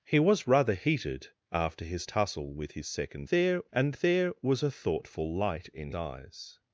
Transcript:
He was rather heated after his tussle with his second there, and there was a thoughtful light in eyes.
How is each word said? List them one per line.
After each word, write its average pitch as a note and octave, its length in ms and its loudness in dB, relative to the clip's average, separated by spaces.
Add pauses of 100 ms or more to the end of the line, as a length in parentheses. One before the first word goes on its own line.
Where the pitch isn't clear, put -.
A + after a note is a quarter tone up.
He D#3 160 4
was F#3+ 280 4
rather B2+ 260 6
heated F2+ 560 -2 (220)
after E2 340 -2
his F2 220 -6
tussle D#2 480 -2
with D2+ 180 -6
his D#2 160 -10
second C#2+ 420 -6
there, F3 380 2 (120)
and C3+ 220 2
there F3+ 380 2 (100)
was C3 200 2
a D3 80 2
thoughtful D#2+ 640 -2
light F#2 340 -2
in D2 240 -8
eyes. C#2 680 -10 (140)